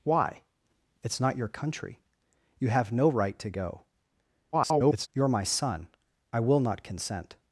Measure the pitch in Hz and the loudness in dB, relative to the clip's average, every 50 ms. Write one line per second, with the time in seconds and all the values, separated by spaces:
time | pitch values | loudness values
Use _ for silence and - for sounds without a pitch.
0 | _ 151 160 165 98 73 - - _ _ _ _ _ _ _ _ _ _ _ _ | _ 2 2 2 2 0 -2 -10 _ _ _ _ _ _ _ _ _ _ _ _
1 | - 120 - - 127 131 - 127 117 107 - - - 156 147 - - - - _ | -6 -6 -2 0 0 0 0 -2 -6 -6 -4 -4 -4 -4 -4 -6 -10 -12 -14 _
2 | _ _ _ _ _ _ _ _ _ _ _ _ 131 123 113 123 117 101 117 120 | _ _ _ _ _ _ _ _ _ _ _ _ 0 2 2 2 2 2 2 4
3 | 139 160 135 113 101 98 101 - - 107 95 101 92 85 - - _ _ _ _ | 4 4 4 4 0 0 -2 -6 -10 -8 -6 -4 -6 -6 -8 -12 _ _ _ _
4 | _ _ _ _ _ _ _ _ _ _ - 160 139 - 160 147 127 147 131 110 | _ _ _ _ _ _ _ _ _ _ 0 0 2 2 2 4 4 4 4 2
5 | - - _ 135 139 135 123 104 98 - - - 147 131 98 80 80 - _ _ | -4 -6 _ 0 0 2 2 0 0 -2 -2 -2 -2 -2 -4 -4 -8 -14 _ _
6 | _ _ _ _ _ _ - 117 113 120 143 143 131 117 101 - - - 98 87 | _ _ _ _ _ _ -4 -2 2 4 4 4 2 0 -2 -4 -8 -12 -10 -8
7 | - - 107 90 82 - - _ _ _ | -6 -6 -6 -8 -8 -12 -20 _ _ _